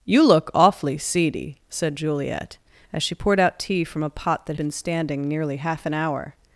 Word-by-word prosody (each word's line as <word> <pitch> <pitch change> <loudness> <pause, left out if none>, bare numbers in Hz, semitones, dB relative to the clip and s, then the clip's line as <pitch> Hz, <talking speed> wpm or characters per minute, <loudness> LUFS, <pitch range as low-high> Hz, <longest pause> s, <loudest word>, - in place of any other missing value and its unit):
"You 275 +8 +6
look 160 - +6
awfully 150 -7 +5
seedy," 155 -3 -1
said 160 -4 -3
Juliet, 150 -2 -4 0.4
as 155 - -3
she 175 - 0
poured 200 +2 +2
out 180 -2 +3
tea 185 -4 -1
from 155 -1 -6
a 150 - -3
pot 160 +2 -3
that 155 - -6
been 150 -1 -4
standing 150 -3 -3
nearly 150 -2 -3
half 160 +2 -5
an 160 - -2
hour. 155 -2 -3
155 Hz, 190 wpm, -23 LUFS, 150-170 Hz, 0.4 s, You